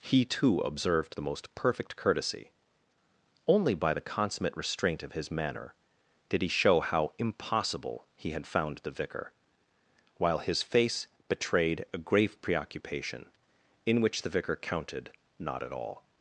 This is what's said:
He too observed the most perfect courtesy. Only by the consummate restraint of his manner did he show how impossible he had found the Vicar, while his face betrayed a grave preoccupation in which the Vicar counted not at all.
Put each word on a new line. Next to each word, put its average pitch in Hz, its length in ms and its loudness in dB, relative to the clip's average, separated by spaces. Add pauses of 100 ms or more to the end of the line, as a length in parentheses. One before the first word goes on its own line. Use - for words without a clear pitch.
He 127 240 4
too 120 340 2
observed 80 580 0
the 78 60 -6
most 71 320 -6
perfect - 440 -4
courtesy. - 540 0 (960)
Only 170 280 4
by 80 180 2
the 78 80 0
consummate - 560 -2
restraint 85 480 -2
of 73 100 -12
his 78 180 -6
manner 76 420 -4 (560)
did 92 120 2
he 95 60 0
show 87 320 6
how 78 380 0
impossible 101 880 -4 (100)
he - 160 -6
had 78 160 -6
found 78 320 -2
the 76 120 -10
Vicar, - 400 -8 (840)
while 85 200 2
his 82 260 -2
face - 440 0 (200)
betrayed 82 680 2
a 92 40 -8
grave 98 440 2
preoccupation - 840 -4 (600)
in 117 160 4
which 110 200 2
the - 80 -6
Vicar 82 260 0
counted 73 560 -6 (280)
not 69 240 -6
at 64 100 -8
all. 60 300 -8 (180)